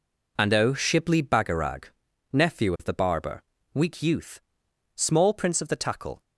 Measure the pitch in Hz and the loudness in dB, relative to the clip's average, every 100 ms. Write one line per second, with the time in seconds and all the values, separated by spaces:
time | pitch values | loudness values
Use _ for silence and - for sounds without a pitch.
0 | _ _ _ - 104 107 113 139 - 165 | _ _ _ -2 2 4 2 0 0 0
1 | 165 165 143 117 107 82 73 67 - _ | 2 0 2 0 2 -2 -2 -6 -16 _
2 | _ _ _ 131 170 - 101 85 - 90 | _ _ _ 0 0 2 -2 0 -4 -2
3 | 92 82 76 - _ _ _ 127 170 - | 0 0 -4 -12 _ _ _ -4 -4 -2
4 | 147 127 - - _ _ _ _ _ - | -2 -2 -6 -20 _ _ _ _ _ -6
5 | - 156 190 214 180 165 156 143 - - | 0 4 2 2 -2 -2 -4 -4 -4 -6
6 | 73 62 _ | -10 -12 _